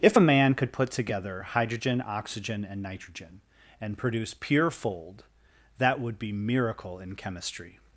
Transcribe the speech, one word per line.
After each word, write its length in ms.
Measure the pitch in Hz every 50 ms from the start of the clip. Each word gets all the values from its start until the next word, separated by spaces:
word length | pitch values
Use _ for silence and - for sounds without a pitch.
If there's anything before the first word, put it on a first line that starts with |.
If 160 | - 214 -
a 60 | 240
man 340 | 180 151 139 139 139 135 135
could 160 | - 135 120
put 220 | - - 131 127
together 560 | - - 113 101 110 98 92 101 92 95 95 - -
hydrogen, 500 | 120 117 113 117 113 - 131 123 123 127
oxygen 600 | 104 104 107 - - - 107 98 - 113 104 101 95
and 140 | 98 98 98
nitrogen 580 | 95 95 92 - - 85 - 92 82 87 98 _ _ _ _ _ - - _
and 160 | 110 104 104
produce 380 | - - 123 113 113 110 - - _
pure 300 | - - 143 147 165 165
fold, 540 | - - - 113 95 85 82 87 98 - - _ _ _ _ _ _ _ _ _ _ -
that 200 | 127 127 135 139
would 200 | 120 117 113 -
be 120 | 113 107
miracle 680 | 104 101 104 113 123 131 123 113 107 - - 95 90 92
in 160 | 92 92 95
chemistry. 640 | - - 101 92 87 - - - - 87 90 - - _ _ _